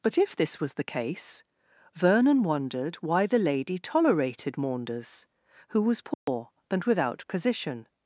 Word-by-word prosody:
But 225 - +2
if 390 +3 +3
this - - 0
was - - -4
the - - -4
case, - - -7 0.5
Vernon 240 +10 +6
wondered 145 - -2
why 175 +5 +2
the 245 - +4
lady 165 - 0
tolerated 150 - +1
Maunders, 120 -4 -5 0.4
who 215 - +2
was 230 +1 +1
poor 120 -4 -6 0.2
and 190 -2 0
without 235 -1 +1
position. 165 - -2
170 Hz, 140 wpm, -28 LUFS, 130-225 Hz, 0.5 s, Vernon